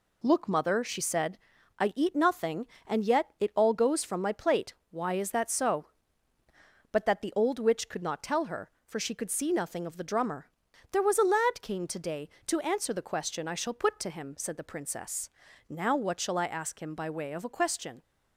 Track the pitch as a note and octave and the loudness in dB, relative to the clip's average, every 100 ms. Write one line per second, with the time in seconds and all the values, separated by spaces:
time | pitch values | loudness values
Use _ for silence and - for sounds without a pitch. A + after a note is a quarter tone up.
0 | _ _ A#3+ F4 - E3 E3+ G#3 A#3+ - | _ _ 4 4 4 2 2 0 0 -4
1 | - E3+ D#3+ F#3+ _ _ _ - G#3 - | -2 0 -2 -6 _ _ _ -2 -2 2
2 | E4+ D4 E4+ - E3 D#3+ B3 - - A3 | 0 4 2 2 -4 -4 -8 -14 -2 0
3 | G#3 B3+ - _ G#3 - A3 A3 A#3+ D4+ | 4 4 2 _ 0 4 4 6 2 2
4 | - F3+ G3 A3 E4+ A#3 - _ _ E3 | -2 -2 -2 0 2 2 0 _ _ -6
5 | F3+ F#3 G3 A#3 A3+ - B3+ D#3 - _ | -2 -2 0 -2 -2 0 0 0 -4 _
6 | _ _ _ _ _ _ - _ _ G#3+ | _ _ _ _ _ _ -20 _ _ 0
7 | - G3+ G3+ - A#3 B3+ A3 A3+ - G3 | 2 0 0 2 2 4 4 4 -2 -4
8 | F3 C#3+ - D4+ B3+ D#3+ - _ _ A3 | -4 -4 -2 -2 0 -6 -10 _ _ -6
9 | - A3 G#3 - D4 E4+ E3+ F3 E3+ E3+ | -4 -4 -4 -2 0 0 -2 -6 -8 -8
10 | E3 G#3+ B3 C#3 - _ _ - - F#4+ | -2 0 0 -4 -12 _ _ -20 -2 2
11 | G4 G4+ F#4+ G#4+ A#4+ A#4+ - F#3+ F3 F#3 | 4 4 4 6 4 0 -6 -4 -4 -4
12 | E3 D3+ D3 - - E4 D4 G4+ - F#3 | -4 -6 -8 -10 -2 -2 0 -2 -2 -4
13 | - E3+ - - D#3+ F3 A#3 A#3 G#4 - | -2 -4 -2 -4 -4 -4 -4 0 0 0
14 | G3 D#3+ C#3+ C#3+ - D#3 D3+ D#3+ D3 - | -8 -8 -10 -8 -8 -8 -8 -8 -8 -8
15 | - - - _ - - _ D3+ G3+ C#4+ | -8 -8 -10 _ -20 -20 _ -4 0 0
16 | G3 F3 - F3+ F3 D#3+ D#3 - D#3+ D#3 | 0 -2 -2 0 0 -2 -6 -8 -10 -6
17 | D#3+ D#3 C#3+ D#3 A#3+ - E4+ - D#3+ B2+ | -6 -4 -6 -6 -8 -2 -2 -2 -8 -14
18 | _ _ _ | _ _ _